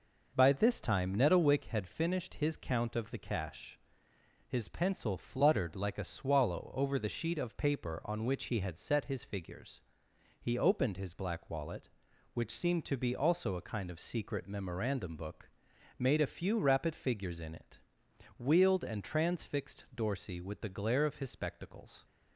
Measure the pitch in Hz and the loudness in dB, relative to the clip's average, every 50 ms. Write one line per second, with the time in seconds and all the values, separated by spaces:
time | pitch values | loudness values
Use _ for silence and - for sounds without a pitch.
0 | _ _ _ _ _ _ _ - 127 139 139 - 214 247 240 - - - 104 92 | _ _ _ _ _ _ _ 6 6 6 8 6 4 2 2 2 0 2 4 4
1 | 92 95 95 104 127 156 185 180 165 143 143 143 - - - 107 95 - - - | 4 2 4 4 6 6 6 6 6 6 4 2 0 -2 -2 -2 -2 -2 -4 -2
2 | 165 170 185 185 - - - - 147 160 151 - - - 131 117 120 117 - 120 | -2 0 0 -2 -4 -6 -4 -2 -2 -2 -2 -4 -4 -2 0 0 0 0 -2 -4
3 | 107 - - 110 - - 104 85 80 - - - - - - _ _ _ _ _ | -4 -4 -8 -10 -4 -2 -2 -2 -2 -4 -8 -12 -16 -16 -18 _ _ _ _ _
4 | _ _ _ _ _ _ _ _ _ _ - 123 110 - - - 175 196 185 - | _ _ _ _ _ _ _ _ _ _ -4 -2 -2 -4 -2 0 0 0 0 0
5 | - 110 95 85 - - - 131 139 151 156 110 87 82 - 95 101 104 - - | -2 -2 -2 -2 -6 -10 0 4 4 6 6 4 0 -2 -2 -2 -2 -2 -2 -4
6 | 92 - - - - 131 143 139 123 95 87 82 - - - - 139 135 139 131 | -6 -6 -8 -6 -2 2 4 4 4 4 0 -2 -4 -6 -2 -2 0 0 0 0
7 | 104 104 - - - 165 170 156 131 113 - - - 147 147 - - 82 80 - | 0 -2 -2 -2 -2 -2 -2 -2 -4 -4 -4 0 2 2 2 0 -2 -4 -4 -4
8 | - - 107 107 110 123 135 131 - - 127 107 90 95 82 - - - 147 147 | -4 -4 -2 0 0 0 0 0 0 -2 0 0 0 -2 -4 -6 0 2 2 2
9 | - - 139 127 - - - 95 82 - 80 73 69 - - - _ _ _ _ | 2 0 -4 -4 -4 -6 -6 -6 -6 -8 -14 -14 -14 -14 -16 -16 _ _ _ _
10 | _ _ _ _ _ _ _ _ - 120 120 113 117 170 214 - 156 110 92 92 | _ _ _ _ _ _ _ _ -2 -2 0 4 4 2 4 4 0 -2 0 -4
11 | 95 87 - - 95 90 85 82 - - 82 76 76 78 90 - - - _ _ | -6 -6 -6 -4 -2 -2 -2 -4 -4 -6 -6 -4 -4 -4 -8 -8 -10 -16 _ _
12 | _ _ _ _ _ _ _ 117 117 - - - - 175 175 170 - - 139 120 | _ _ _ _ _ _ _ -4 -2 -2 -4 -2 0 2 2 0 0 -2 -2 0
13 | 127 120 120 - - 165 175 - - 110 92 87 - - - 107 95 90 87 - | 0 -2 0 2 2 2 2 2 0 -2 -2 -2 -4 -4 -4 -4 -4 -4 -6 -8
14 | - - - 117 101 - 110 95 90 95 101 101 98 92 87 90 104 127 139 127 | -8 -4 -4 -4 -2 -2 -4 -4 -4 -4 -6 -4 -4 -2 -2 -2 -2 -2 -2 -2
15 | 95 82 82 78 82 78 - _ - - _ _ _ _ _ _ - - _ - | -4 -6 -6 -6 -6 -8 -8 _ -20 -20 _ _ _ _ _ _ -20 -20 _ 0
16 | 123 127 147 156 151 - - - 165 190 226 226 165 139 131 135 - 165 151 - | 2 2 4 4 2 0 -2 -4 -2 0 0 2 4 4 4 4 2 -2 -4 -2
17 | - 135 120 101 101 90 85 82 82 80 80 - - _ - - _ _ _ _ | -2 -2 -2 0 -2 -4 -4 -4 -6 -6 -8 -10 -12 _ -20 -20 _ _ _ _
18 | _ _ _ _ - - - - 120 131 156 180 185 190 185 185 - - 107 104 | _ _ _ _ -20 -20 -14 -4 0 4 6 6 6 6 4 2 -2 -4 -4 -4
19 | - - - 156 160 170 180 170 - - - 143 - - - - - - - - | -6 -2 0 0 2 2 0 -2 -4 -4 -4 -4 -4 -4 -16 -16 -16 -14 -4 -2
20 | 113 107 101 - - - 90 87 87 95 104 - - 101 92 104 101 110 120 139 | -2 0 0 -2 -4 -6 -6 -6 -6 -6 -6 -6 -6 -6 -4 -2 -2 0 2 2
21 | 151 151 - - 139 123 - _ 98 87 - _ 92 - - - 101 - - - | 0 0 -2 -4 -8 -8 -6 _ -6 -6 -6 _ -14 -12 -12 -16 -14 -14 -16 -16
22 | - _ _ _ _ _ _ | -18 _ _ _ _ _ _